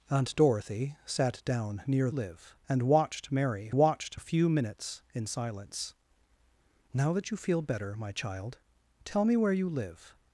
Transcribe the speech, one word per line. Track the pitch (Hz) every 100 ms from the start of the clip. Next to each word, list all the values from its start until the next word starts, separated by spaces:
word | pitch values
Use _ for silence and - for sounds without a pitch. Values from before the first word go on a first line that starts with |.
| _
Aunt | 139 127
Dorothy | - 151 107 - 107 139 147
sat | - - 127 -
down | - 120 107 104 -
near | 135 127
live | 139 98 82 - - -
and | 131
watched | 123 151 151 - -
Mary | 135 139 101 110
watched | 127 156 151 -
a | -
few | - 165 170
minutes | 156 110 - - - _
in | 123 110
silence. | - 120 101 101 - - _ _ _ _ _ _ _ _ _ _
"Now | 123 143
that | 180 -
you | 156
feel | - 170
better, | 151 113 101 107
my | 107
child, | 101 107 95 104 - _ _ _ _
tell | - 208
me | 220 233
where | 214
you | 190 185
live?" | 147 95 82 - - _